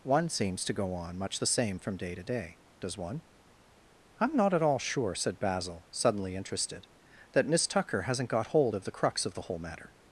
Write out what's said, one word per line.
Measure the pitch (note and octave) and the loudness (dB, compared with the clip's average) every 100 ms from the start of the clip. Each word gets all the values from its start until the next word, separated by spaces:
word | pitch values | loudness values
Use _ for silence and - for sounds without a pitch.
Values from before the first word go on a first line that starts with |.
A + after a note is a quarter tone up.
One | C#3 C#3+ E3+ | 4 2 2
seems | - G2 F2+ | 0 -2 -2
to | - | -2
go | A2 F#2+ | -2 -2
on | F2+ E2+ F2+ | -2 -6 -6
much | G2 - | -6 -2
the | A#2 | 0
same | - A2+ F2+ | 2 0 -2
from | - F#2 | -4 -4
day | F2+ | -6
to | F2+ | -6
day, | F2+ B2 E2+ - - - | -6 -6 -6 -14 -20 -10
does | F#2+ F#2 | -8 -6
one?' | F2 C#3+ - - - - - - - - - - | -8 -8 -12 -20 -20 -20 -20 -20 -20 -20 -20 0
'I'm | A#3 D4+ | 2 4
not | G3 | 4
at | F3 | 6
all | D#3 C3 | 4 2
sure,' | - D3 A2 | 0 0 0
said | F2 - F#2+ | 0 -2 0
Basil, | G2+ F#2 F2 E2 - | 0 0 -4 -10 -12
suddenly | - B2 G#2 F#2+ F#2+ | 2 2 2 -4 -6
interested, | F#2 G2 - E2+ - - - - - | -6 -4 -4 -8 -16 -20 -20 -20 0
'that | C#3+ B2+ | 2 4
Miss | D#3+ - | 2 2
Tucker | G3 - G#2 | 0 0 -2
hasn't | F#2 B2+ B2 | 0 -2 0
got | A#2 A2 | 0 2
hold | D#3+ B2+ | 4 4
of | G#2 | 0
the | A2 | -6
crux | - C#3 - | 0 0 0
of | G#2 | -4
the | F#2 | -6
whole | - E2+ | -6 -6
matter. | E2 D#2 - - - | -6 -10 -16 -20 -20